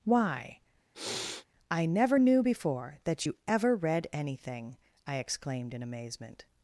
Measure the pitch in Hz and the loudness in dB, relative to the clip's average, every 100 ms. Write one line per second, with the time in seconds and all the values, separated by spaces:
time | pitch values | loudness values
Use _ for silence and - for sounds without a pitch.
0 | 214 240 208 127 120 - _ _ _ - | 2 2 2 -4 -10 -18 _ _ _ -12
1 | - - - - - _ _ 165 165 185 | -8 -6 -6 -10 -16 _ _ 0 2 4
2 | 247 277 254 262 254 233 160 127 123 147 | 4 6 8 6 4 0 -2 -2 -6 -8
3 | - 160 151 - - 220 240 233 165 165 | -4 -2 -4 -6 0 2 2 2 0 0
4 | 160 147 147 135 - 123 117 127 _ _ | -2 -6 -6 -6 -8 -10 -12 -16 _ _
5 | - 139 123 - 143 131 123 123 120 120 | -8 -6 -6 -6 -4 -6 -6 -8 -8 -10
6 | 117 - 113 - - _ | -10 -12 -14 -18 -20 _